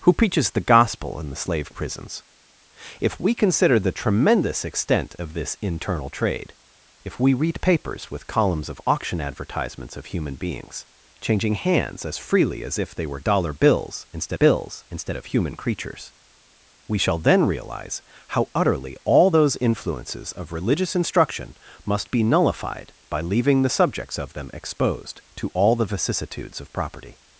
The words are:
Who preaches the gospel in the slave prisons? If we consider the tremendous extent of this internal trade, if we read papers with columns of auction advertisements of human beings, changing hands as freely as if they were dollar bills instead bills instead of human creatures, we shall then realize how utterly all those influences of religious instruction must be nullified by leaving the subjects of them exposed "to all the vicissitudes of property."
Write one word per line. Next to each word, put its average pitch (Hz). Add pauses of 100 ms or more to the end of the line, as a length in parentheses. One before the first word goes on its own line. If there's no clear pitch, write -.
Who 185
preaches 185
the -
gospel 113
in 78
the 67
slave 80
prisons? - (760)
If -
we 226
consider 165
the 92
tremendous 120
extent 87
of 80
this 78
internal 82
trade, - (500)
if -
we 131
read 156
papers -
with -
columns 85
of 73
auction 123
advertisements 65
of -
human 76
beings, - (320)
changing 107
hands 104
as 78
freely 95
as 69
if 95
they 85
were 71
dollar 90
bills 85
instead -
bills 95
instead 85
of 64
human 90
creatures, - (720)
we 107
shall 85
then 143
realize 53 (260)
how 120
utterly 76
all 165
those 156
influences 87
of 85
religious 117
instruction - (300)
must 101
be 120
nullified 113 (180)
by 78
leaving 120
the 131
subjects -
of 69
them 69
exposed - (160)
"to -
all 107
the 113
vicissitudes 80
of 71
property." - (220)